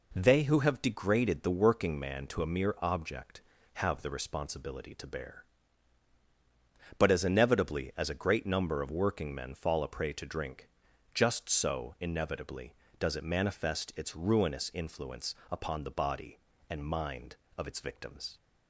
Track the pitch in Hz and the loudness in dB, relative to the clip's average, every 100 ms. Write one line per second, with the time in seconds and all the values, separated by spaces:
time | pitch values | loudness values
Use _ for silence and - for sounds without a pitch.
0 | _ 98 95 143 139 151 147 131 123 107 | _ 4 6 6 6 4 4 2 -4 -2
1 | 95 110 117 85 - 90 110 113 90 73 | 2 4 4 2 0 6 6 6 -2 -2
2 | 67 67 69 - 80 87 98 - 85 90 | -4 -6 -6 -2 -2 0 0 0 0 -2
3 | 80 65 - - _ _ _ - 92 71 | -4 -10 -12 -20 _ _ _ -2 -2 0
4 | 73 67 - 78 73 71 69 65 - - | -4 -6 -6 -6 -6 -8 -8 -10 -12 -14
5 | 67 67 64 - - _ _ _ _ _ | -10 -10 -10 -16 -20 _ _ _ _ _
6 | _ _ _ _ _ _ _ _ - - | _ _ _ _ _ _ _ _ -20 4
7 | 98 90 92 95 120 110 90 73 64 - | 6 6 6 6 6 6 2 -2 -6 -4
8 | 78 76 90 110 95 95 90 73 71 80 | -4 -2 2 2 2 0 2 -2 -2 0
9 | 98 - 76 67 64 69 85 82 71 - | 0 0 -6 -6 -10 -4 0 2 0 -2
10 | 78 71 71 80 71 - - _ _ _ | -4 -4 -6 -6 -6 -8 -20 _ _ _
11 | _ - 117 - - - 76 67 60 - | _ 2 2 2 0 0 0 -2 -6 -6
12 | 87 82 78 78 76 67 65 - _ _ | -4 -2 -2 -4 -8 -10 -12 -18 _ _
13 | 85 76 80 87 101 - 80 78 - - | -2 0 -2 0 0 0 -2 -2 -6 -8
14 | 78 80 90 110 87 67 - 85 80 - | -8 -4 2 4 4 0 -6 -4 -6 -8
15 | 67 62 - - - - - 78 69 80 | -10 -8 -8 -10 -8 -6 -4 -4 -4 -2
16 | 71 67 - - _ _ _ 78 73 82 | 0 -2 -8 -18 _ _ _ -8 -4 -2
17 | 76 64 65 - _ - 71 - 69 - | -2 -6 -14 -20 _ -10 -8 -6 -8 -10
18 | 58 - - - _ _ | -14 -10 -14 -14 _ _